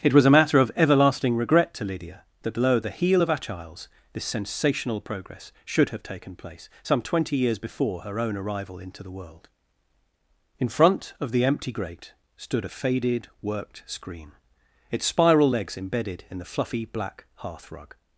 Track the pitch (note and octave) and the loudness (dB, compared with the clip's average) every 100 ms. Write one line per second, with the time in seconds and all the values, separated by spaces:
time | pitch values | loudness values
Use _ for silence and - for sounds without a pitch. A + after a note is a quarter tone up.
0 | D3+ C#3 C3+ D3 D3+ C#3 C3 - D#3 C#3 | 8 6 8 6 8 4 4 2 4 6
1 | C#3 C3+ C3 A#2 A#2 E3 E3+ - G2+ F#2 | 4 2 -2 -2 4 4 2 -4 -8 -8
2 | E2 D#2+ _ _ A2+ A2+ B2+ A#2+ G#2 - | -12 -16 _ _ -8 -2 2 2 -2 -2
3 | F3+ F#3 E3 D3 - F2+ E2 D#2+ - _ | 2 2 2 -2 -6 -10 -12 -16 -20 _
4 | _ A2 - A#2 G2+ - D3 C3+ B2 G#2+ | _ -10 -6 -6 -6 -2 0 0 -4 -6
5 | - G2+ F#2 - - _ - - D3 G#2+ | -6 -10 -10 -18 -18 _ -4 0 0 0
6 | - F#2+ - - F2 E2+ - _ - C3 | -10 -12 -12 -14 -16 -16 -20 _ -2 -2
7 | - E3 D#3 C#3 B2 A2 A2+ - B2+ F2+ | 0 0 0 0 0 -2 -8 -4 -2 -2
8 | G#2 G2+ A#2 G2+ G2 G2+ G2 F#2 F#2 - | -8 -4 -4 -4 -4 -6 -8 -12 -12 -12
9 | F2+ F#2 E2+ D#2+ _ _ _ _ _ _ | -12 -12 -14 -18 _ _ _ _ _ _
10 | _ _ _ _ _ _ A#2+ - E3 F#3+ | _ _ _ _ _ _ -4 4 4 4
11 | - - C3+ B2 B2+ C#3+ - A2+ F2 E2+ | -6 -10 -2 2 2 0 -4 -6 -8 -10
12 | - _ _ _ - A#2+ F#2 - C3 B2+ | -18 _ _ _ -6 -6 -6 -6 -2 0
13 | B2 A#2+ - _ G#2 G#2 - - - - | 0 -2 -6 _ -6 -6 -8 -18 -14 -12
14 | - E2+ D2+ _ _ _ _ _ _ A2+ | -12 -14 -16 _ _ _ _ _ _ -4
15 | - - E3 D#3 C#3+ A#2+ F#2+ - F#2+ A#2+ | -2 4 6 6 6 2 -4 -8 -4 -4
16 | G#2+ E2+ - F#2 E2+ - B2+ A#2 A2 A2+ | -4 -8 -10 -12 -8 -6 -4 -6 -6 -8
17 | F#2+ - _ _ F#2+ E2 - D2+ D2 - | -8 -10 _ _ -12 -12 -16 -16 -18 -20
18 | _ | _